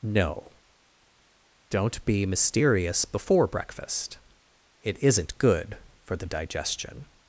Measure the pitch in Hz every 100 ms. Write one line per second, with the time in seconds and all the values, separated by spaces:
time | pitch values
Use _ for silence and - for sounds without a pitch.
0 | 107 104 82 - - - _ _ _ _
1 | _ _ _ _ _ _ _ 101 107 -
2 | - 104 98 95 - 147 147 101 87 -
3 | - - - 190 110 101 - - - -
4 | - - - _ _ _ _ _ 110 95
5 | 139 101 82 - 127 85 - - - -
6 | - 85 87 80 80 - - - - -
7 | 143 _